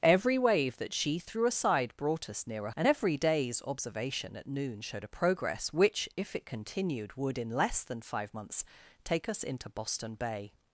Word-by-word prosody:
Every 190 +10 +8
wave 210 - +4
that - - -5
she 150 +3 +1
threw 225 +6 -1
aside 235 - +3
brought 155 -2 -1
us 105 +2 -5
nearer 110 -2 -5
and 255 - +4
every 220 - +5
day's 140 -7 +2
observation 130 -1 -4
at - - -12
noon 140 -6 -4
showed 105 -2 -6
a - - -8
progress 175 - 0
which, 195 +6 +5
if 190 +2 -5
it - - -4
continued, 120 - -4
would 135 -1 -2
in 115 -1 -4
less 120 +5 +2
than 120 -2 -7
five 105 -2 -5
months, 105 -2 -5 0.4
take 165 +7 -1
us 215 - -2
into 130 -1 -6
Boston 110 +1 -4
Bay. 105 -3 -5
135 Hz, 185 wpm, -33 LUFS, 115-175 Hz, 0.4 s, Every